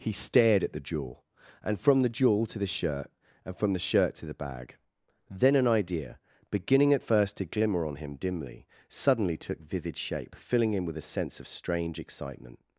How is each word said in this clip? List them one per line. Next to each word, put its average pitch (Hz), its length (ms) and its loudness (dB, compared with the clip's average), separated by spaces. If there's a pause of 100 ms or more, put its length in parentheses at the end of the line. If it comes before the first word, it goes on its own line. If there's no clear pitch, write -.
He 110 120 -4
stared 110 500 4
at 78 100 -4
the 73 140 -8
jewel, 67 380 -6 (380)
and 104 160 -2
from 135 220 4
the 123 80 2
jewel 113 380 2
to - 100 -10
the 98 80 0
shirt, 73 460 -4 (340)
and 92 100 -8
from 101 180 2
the 90 120 -2
shirt 95 300 2
to - 100 -12
the 76 160 -10
bag. 64 360 -8 (520)
Then 123 260 4
an 131 120 4
idea, 87 520 0 (300)
beginning 135 420 4
at 139 120 2
first 104 340 2
to 95 100 -4
glimmer 98 400 0
on 73 100 -4
him 73 200 -8
dimly, 71 500 -6 (220)
suddenly 110 480 0
took - 240 -8
vivid 82 380 -6
shape, - 380 -6
filling 117 360 0
him 92 140 0
with 80 100 -4
a - 160 -8
sense 82 300 -4
of 67 60 -12
strange 85 520 -4
excitement. 65 600 -10 (180)